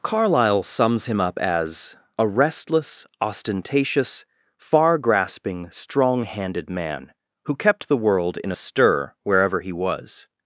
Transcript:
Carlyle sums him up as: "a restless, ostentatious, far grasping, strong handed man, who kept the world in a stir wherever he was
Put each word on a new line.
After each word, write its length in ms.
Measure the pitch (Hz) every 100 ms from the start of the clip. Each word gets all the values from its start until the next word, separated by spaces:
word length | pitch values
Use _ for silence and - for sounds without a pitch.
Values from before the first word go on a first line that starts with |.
Carlyle 600 | - 220 220 147 113 101
sums 420 | - - 113 117
him 160 | - 107
up 180 | 90 87
as: 580 | 95 85 80 82 - - _ -
"a 80 | 110
restless, 800 | 101 151 - - 160 151 - - _
ostentatious, 1040 | 107 101 - 98 - 139 135 143 131 - - _ _ _
far 420 | - 156 160 165
grasping, 720 | 117 101 92 - 104 90 87
strong 520 | - - 139 127 127
handed 460 | 104 101 95 90 76
man, 420 | 90 80 71 65 _ _ _ -
who 100 | 139
kept 340 | 208 202 -
the 100 | 131
world 380 | 110 95 87 -
in 140 | 95
a 60 |
stir 600 | 90 - - 120 73 69 _
wherever 380 | 101 95 95 90
he 120 | 90
was 540 | 85 92 78 62 - - _